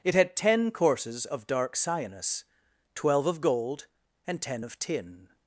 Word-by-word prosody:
It 180 0 +2
had 180 -1 +5
ten 225 +2 +4
courses 120 - +1
of 135 -7 -7
dark 130 0 -1
cyanus, 155 - -1 0.5
twelve 145 0 +2
of 175 -2 0
gold, 125 +4 0 0.4
and 175 -2 -5
ten 125 -4 -4
of 120 - -11
tin. 90 +1 -5
140 Hz, 155 wpm, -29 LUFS, 120-180 Hz, 0.5 s, had